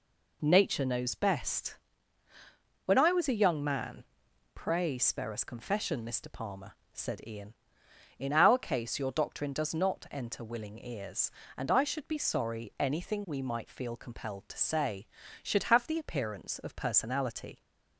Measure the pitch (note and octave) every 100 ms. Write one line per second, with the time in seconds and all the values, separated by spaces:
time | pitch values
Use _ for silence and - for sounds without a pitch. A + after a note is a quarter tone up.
0 | _ _ _ _ D3+ F3+ G3 - C3 B2
1 | B2+ - G3+ D3 - - - - _ _
2 | _ _ _ - - _ _ _ - G#3+
3 | D#4+ F4+ E4 A3 G3 D#3 D3 C3+ - -
4 | - _ _ _ _ - - E3+ F3 B2+
5 | - - A#2 G#2 - A#2 - G#3 - C3
6 | A2+ - - - G#2+ G2 G2 - _ -
7 | - G#2 - G#2 G2+ - _ _ _ -
8 | - - C3+ D3 F#3 B3 - C3 B2+ -
9 | C3+ C#3 D3 - C#3+ C#3 D#3 D#3+ F#3 -
10 | - C#3+ A#2+ - A2+ A#2 G#2 G#2+ A#2+ A2+
11 | G2 G2 - - - - C3+ G#3 C#4+ -
12 | - D#4 - C#3+ A2+ A2+ A#2 - C#3+ D#3
13 | - G#3 G3 C#3 C3 A#2 - - B2 A#2+
14 | - A#2 A2+ G2+ - - - D#3 C3+ G2
15 | - - - - - G3 - A#3+ - D#4+
16 | - D3+ A2 G2+ - - D3+ - B2+ -
17 | A2+ C3+ C3 - F#2+ - _ _ _